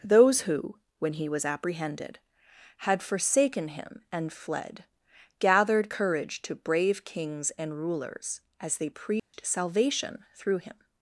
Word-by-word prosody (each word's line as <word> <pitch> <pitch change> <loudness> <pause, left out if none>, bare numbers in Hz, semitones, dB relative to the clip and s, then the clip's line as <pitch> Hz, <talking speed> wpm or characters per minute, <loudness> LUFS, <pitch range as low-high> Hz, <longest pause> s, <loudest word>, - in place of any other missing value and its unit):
Those 240 +5 +9
who, 175 +5 -3 0.2
when 160 -1 -1
He 155 -1 -4
was 150 -1 -1
apprehended, 155 +1 -4 0.6
had 195 -1 +1
forsaken 205 - +3
Him 225 +10 -13
and 165 -2 -4
fled, - - -8 0.5
gathered 210 +3 +5
courage 180 -10 -1
to - - -6
brave 185 +4 +1
kings 150 -5 -4
and 155 -2 -7
rulers 160 -3 -5 0.2
as 160 - -1
they 155 -2 -4
preached 210 +8 -6
salvation 200 +10 0
through 195 -2 -1
Him. - - -16
175 Hz, 130 wpm, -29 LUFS, 155-210 Hz, 0.6 s, Those